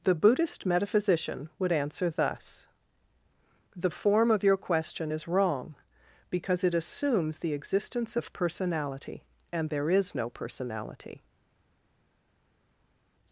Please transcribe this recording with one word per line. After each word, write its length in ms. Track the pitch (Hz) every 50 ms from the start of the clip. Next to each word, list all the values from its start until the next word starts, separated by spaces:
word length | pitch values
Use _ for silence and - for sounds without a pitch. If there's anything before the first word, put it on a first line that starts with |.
| -
The 120 | 190 175
Buddhist 500 | 156 - 214 247 - 330 302 - - -
metaphysician 840 | 185 175 175 220 - - 208 208 - 175 160 - - 147 127 147 156 _ _
would 120 | 190 175
answer 380 | 170 151 143 151 - - 185 170
thus: 580 | 156 - 151 135 - - - - - - - _ _ _ _ _ _ _ _ _ _ _ _ _ _ _ _ _ _ _ _ _ _
"The 160 | 185 165 175
form 400 | - - - 202 202 214 233 240
of 100 | 220 190
your 160 | 208 196 196
question 540 | 190 - - 175 160 160 - - - 165 156
is 180 | 156 160 -
wrong, 480 | 170 175 190 196 180 151 127 131 - 151 _ _ _ _ _ _ _ _ _ _ _
because 340 | - 180 - - 180 175 -
it 100 | 180 165
assumes 680 | 170 160 - - - 285 285 254 190 160 156 156 -
the 120 | - 160
existence 640 | 147 143 - - 190 202 - - - 240 233 - -
of 160 | 165 - -
personality, 960 | _ - 180 170 - - 190 180 170 156 147 139 135 135 - - - - _ _ _ _ _ _
and 200 | - 165 160 151
there 180 | 151 143 143 160
is 260 | 180 196 190 - -
no 140 | 143 113 123
personality. 920 | _ - 143 123 - - 127 123 110 110 110 120 - - - - 50 - _ _ _ _ _ _ _ _ _ _ _ _ _ _ _ _ _ _ _ _ _ _ _ _ _ _ _ _ _ _ _ _ _ _ _ _ _ _ _ _ _ _